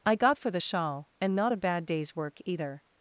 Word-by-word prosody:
I 215 +1 +7
got 255 +6 +6
for 255 -3 -2
the 180 - 0
shawl, 155 -6 -1
and 190 0 +2
not 230 +5 +3
a 240 - +2
bad 175 -3 0
day's 155 -3 -2
work 150 -2 -6
either." 150 -6 -5
175 Hz, 240 wpm, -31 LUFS, 155-210 Hz, -, I